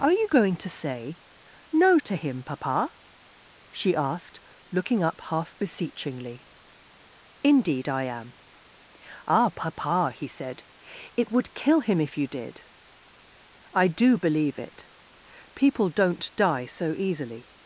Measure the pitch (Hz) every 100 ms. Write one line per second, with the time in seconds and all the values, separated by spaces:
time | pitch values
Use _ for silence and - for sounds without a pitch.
0 | 294 381 440 277 202 180 170 - 151 123
1 | 117 165 - - - - - 311 370 339
2 | - 196 151 127 - 147 139 135 277 -
3 | - - - - - - - - 190 160
4 | 139 170 - - - - - 175 - 233
5 | 165 - - 160 165 - 202 - 151 -
6 | 143 127 123 120 - - - - - -
7 | - - - - 285 285 185 131 135 135
8 | 131 120 117 - - - - - - -
9 | - - - 180 233 - 160 - 147 180
10 | 147 - 139 - 131 127 - - - -
11 | - - 233 240 - - - 320 226 180
12 | 151 - 139 131 117 - - - - -
13 | - - - - - - - 190 185 160
14 | 247 226 170 156 147 - - - - -
15 | - - - - - - 269 - 190 151
16 | 185 170 - - 190 135 123 - 165 160
17 | 190 151 123 113 - -